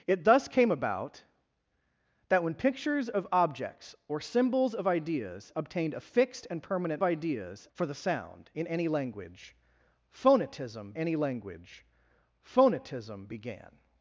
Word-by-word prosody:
It 185 -1 +2
thus 235 +5 +7
came 250 -2 +5
about - - -3 1.1
that 185 -2 +5
when 165 -1 -2
pictures 275 0 0
of 200 -5 -2
objects 165 -8 0
or 150 +1 -4
symbols 255 - +2
of 195 -4 -4
ideas 155 - -2
obtained 155 0 -3
a - - -7
fixed 255 +1 0
and 170 -3 -7
permanent 180 -3 -2
ideas 150 - -2
for 175 - -2
the 145 - -8
sound 120 - -5
in 160 +2 -4
any 165 0 -1
language 120 - -6 0.6
phonetism 125 - +2
any 160 0 -1
language 115 - -6 0.6
phonetism 120 - +2
began. 110 -1 -13
165 Hz, 130 wpm, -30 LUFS, 125-200 Hz, 1.1 s, thus